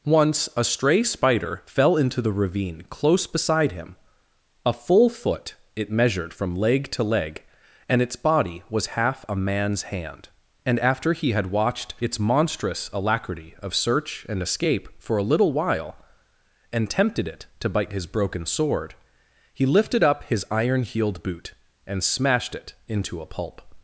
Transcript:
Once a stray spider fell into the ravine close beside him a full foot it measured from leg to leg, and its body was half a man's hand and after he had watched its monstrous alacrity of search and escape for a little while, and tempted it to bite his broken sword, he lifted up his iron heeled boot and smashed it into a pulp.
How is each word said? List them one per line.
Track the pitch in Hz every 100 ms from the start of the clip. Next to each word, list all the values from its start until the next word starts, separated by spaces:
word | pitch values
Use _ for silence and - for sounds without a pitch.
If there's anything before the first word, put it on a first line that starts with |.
Once | 147 156 151 151 - -
a |
stray | 117 - 135 180
spider | 233 - 131 117 85 92 -
fell | - 143
into | 170 131 123
the | 110
ravine | 98 98 98 92 80 87
close | - 147 185 -
beside | 165 - 160 151
him | 90 82 - _ _ _ _ _ _
a | 123
full | - - 185 240
foot | 233 - 82 - - _
it | - 104
measured | 110 123 92 85
from | - 95
leg | 90 107 135 139
to | -
leg, | 107 110 78 78 - _ _ _ -
and | 123
its | 123
body | - 156 156 95 85 -
was | 110 - -
half | 117 139 -
a |
man's | 98 95 101 101 101
hand | - 98 80 73 - _ _ _
and | - 120
after | 123 135 160
he | 170 -
had | 107 92
watched | 101 110 - - -
its | 117 -
monstrous | 107 135 160 - 101 85 -
alacrity | 104 101 113 - 82 80 -
of | 98
search | - - 135 151 - -
and | 101
escape | 87 - 165 123 - -
for | - 110
a |
little | 101 165 190
while, | 135 180 95 78 - - _ _ _ _ _ _
and | 117 110
tempted | - 214 220 90
it | 80 - -
to | 107
bite | 98 101
his | 101 85
broken | 110 98 90
sword, | 85 - 156 95 78 - _ _ _ _ _
he | -
lifted | 135 175 214 240
up | 156 143
his | - 110 -
iron | 110 120 131
heeled | 117 110 107 90
boot | 98 85 - - _ _ -
and | 98
smashed | - - 135 123 -
it | - - - -
into | 107 92 82
a | 78
pulp. | - 85 - - -